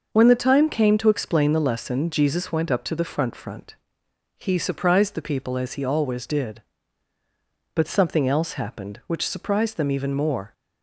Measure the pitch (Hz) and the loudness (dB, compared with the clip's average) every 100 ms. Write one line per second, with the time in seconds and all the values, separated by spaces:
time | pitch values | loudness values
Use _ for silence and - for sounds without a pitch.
0 | _ 220 233 240 254 269 302 - 214 214 | _ 4 6 6 4 4 2 2 2 4
1 | 220 208 - 160 147 160 147 117 - 131 | 2 0 0 2 2 2 0 -2 -4 -2
2 | 165 156 143 160 - 160 165 123 - 151 | -2 2 0 0 -4 -4 -2 -4 -2 -4
3 | 170 - 123 - - 110 - - _ _ | -4 -2 -4 -4 -12 -12 -14 -20 _ _
4 | _ _ _ _ - 180 - 160 180 185 | _ _ _ _ -4 -2 -2 -2 2 2
5 | 208 - - 135 127 127 127 - 131 151 | 2 -4 -4 -4 -2 -4 -4 -4 -2 -2
6 | 139 123 - 147 117 104 _ _ _ _ | -2 -4 -4 -4 -4 -10 _ _ _ _
7 | _ _ _ _ _ _ _ - 156 - | _ _ _ _ _ _ _ -2 0 2
8 | 175 160 131 143 160 - 113 - 101 101 | 2 2 2 0 -2 -6 -8 -6 -10 -10
9 | - 165 - 185 - 202 220 - 143 139 | -8 -6 -6 -8 -2 -2 -2 -2 -2 -2
10 | 139 139 156 120 101 _ _ _ | -2 -2 -2 -2 -6 _ _ _